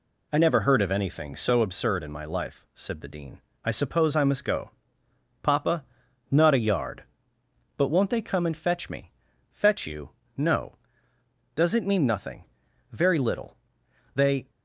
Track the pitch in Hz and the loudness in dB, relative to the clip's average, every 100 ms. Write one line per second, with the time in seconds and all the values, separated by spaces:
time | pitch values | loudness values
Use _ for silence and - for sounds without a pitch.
0 | _ _ _ 151 160 123 101 131 92 98 | _ _ _ 2 4 4 4 2 2 0
1 | 95 - 73 69 - 123 107 - 117 95 | -2 -6 -8 -4 2 2 2 0 -2 -2
2 | 76 73 76 87 73 - _ - - 80 | -6 -10 -6 -6 -6 -12 _ -12 -8 -8
3 | 71 76 69 52 _ _ - 113 131 170 | -10 -14 -14 -18 _ _ -4 -2 -2 0
4 | 160 151 139 135 - 80 50 _ _ _ | 0 2 2 0 -2 -4 -4 _ _ _
5 | _ _ _ _ - 143 147 165 - _ | _ _ _ _ 0 0 0 -4 -6 _
6 | _ _ _ 143 156 135 107 87 64 - | _ _ _ 4 6 4 2 0 -4 -12
7 | - _ _ _ _ _ _ - 139 165 | -20 _ _ _ _ _ _ -2 0 2
8 | 196 233 214 185 170 156 175 175 - 62 | 2 -2 -2 -2 -2 -2 -4 -4 -6 -10
9 | - _ _ _ _ - 208 208 - 76 | -12 _ _ _ _ 0 0 0 -6 -8
10 | - _ _ - 156 107 53 _ _ _ | -12 _ _ -4 0 0 -2 _ _ _
11 | _ _ _ _ _ - 170 220 196 196 | _ _ _ _ _ 0 2 2 0 2
12 | 131 110 - 58 - _ _ _ _ 107 | 2 0 -6 -14 -20 _ _ _ _ 0
13 | 180 165 120 90 - _ _ _ _ _ | 2 2 0 -2 -8 _ _ _ _ _
14 | _ 131 139 139 123 _ | _ 0 2 0 -6 _